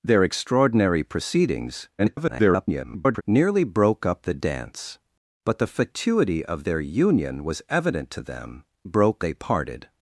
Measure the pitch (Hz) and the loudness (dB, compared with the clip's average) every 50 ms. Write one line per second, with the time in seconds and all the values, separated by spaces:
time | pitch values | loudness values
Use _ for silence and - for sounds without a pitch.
0 | - 113 113 101 92 85 - - - - 127 127 139 131 113 113 101 92 87 80 | 4 4 6 6 6 4 0 -6 -4 0 2 4 4 4 4 4 4 4 2 0
1 | 73 _ - 85 - - - 175 180 131 78 58 60 62 - - - _ _ - | -2 _ -6 -6 -6 0 0 2 2 2 0 -6 -6 -10 -10 -14 -18 _ _ 0
2 | 101 107 _ - 160 165 - 120 110 98 90 92 - - 80 67 65 58 58 - | 0 0 _ -2 -4 -4 0 4 4 4 4 4 2 -2 -4 -4 -6 -10 -12 -2
3 | - 135 113 104 - - 104 131 165 196 202 202 175 110 85 110 104 107 110 _ | -2 0 0 0 -2 2 2 4 4 4 2 0 0 0 2 4 4 4 4 _
4 | - 90 87 _ _ 90 80 69 - 82 69 64 60 55 - - - - - _ | -2 -2 -2 _ _ -6 -6 -2 -4 -4 -4 -4 -8 -12 -14 -16 -16 -16 -16 _
5 | _ _ _ _ _ _ _ _ _ 113 113 - 123 110 - - 120 - _ - | _ _ _ _ _ _ _ _ _ -4 0 0 -2 -4 0 -4 -4 -2 _ -4
6 | - 233 226 220 156 98 82 80 71 - 85 76 71 98 82 80 73 71 80 120 | -2 0 2 2 2 2 0 -4 -2 -4 -8 -4 -4 -4 -2 -2 -4 -4 0 0
7 | 170 208 175 104 73 67 65 69 73 80 76 - - _ 143 175 165 175 - 78 | 2 4 4 2 0 -2 -6 -6 -6 -6 -6 -6 -6 _ -4 -2 -2 -2 -4 -4
8 | 67 _ - - 62 - 64 62 58 58 60 67 _ _ _ _ _ 90 82 107 | -6 _ -12 -12 -12 -12 -12 -12 -12 -14 -16 -18 _ _ _ _ _ -2 2 2
9 | 104 110 107 _ - 82 76 _ - - 120 85 67 62 60 64 - _ _ _ | 2 2 2 _ -4 -6 -4 _ -4 -2 -2 -2 -2 -4 -10 -14 -16 _ _ _
10 | _ | _